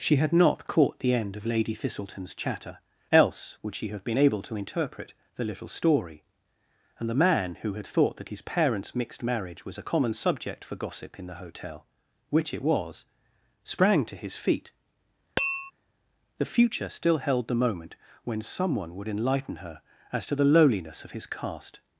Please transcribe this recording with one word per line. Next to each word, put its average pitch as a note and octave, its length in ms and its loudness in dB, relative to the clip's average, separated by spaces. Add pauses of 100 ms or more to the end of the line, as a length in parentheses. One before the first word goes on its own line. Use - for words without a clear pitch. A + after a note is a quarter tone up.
She - 140 4
had C#3+ 180 2
not E3+ 320 4
caught - 320 4
the B2 160 2
end G#2+ 240 -2
of G2+ 80 -8
Lady A2+ 300 0
Thistleton's G2+ 580 -6
chatter, - 460 -6 (320)
else B2+ 500 4
would G#2 140 -6
she G#2+ 140 -6
have G2+ 140 -6
been A#2 140 0
able B2+ 240 6
to A2 140 -8
interpret - 580 -6 (220)
the B2 80 -4
little G#2+ 240 -6
story, G2+ 560 0 (720)
and A#2 100 -2
the A#2 140 2
man, A2+ 400 2
who G#2+ 120 -2
had G#2 120 -6
thought - 320 2
that - 120 -12
his G2+ 120 -10
parents' B2 540 -2
mixed - 260 -4
marriage G#2+ 420 -4
was F#2 140 -10
a F#2+ 100 -10
common B2 280 0
subject - 500 -4
for - 100 -8
gossip - 440 -10
in F#2 80 -8
the F2 80 -8
hotel E2+ 500 -12 (460)
which D#3+ 200 2
it G2 120 -6
was G#2+ 420 0 (560)
sprang F#3 440 2
to - 100 -12
his G2 200 -8
feet, - 360 -2 (1700)
The C#3 120 -2
future A3 380 2
still E3 300 0
held B2+ 280 0
the B2 160 2
moment F2+ 320 -2 (300)
when A2 180 -2
someone G#2+ 540 -4
would G2+ 100 -6
enlighten A#2 500 -2
her F2 240 -12 (300)
as - 160 -4
to D3+ 80 -2
the C#3+ 160 4
lowliness A#2 540 4
of - 80 -16
his A2 140 -10
caste. - 520 -8 (200)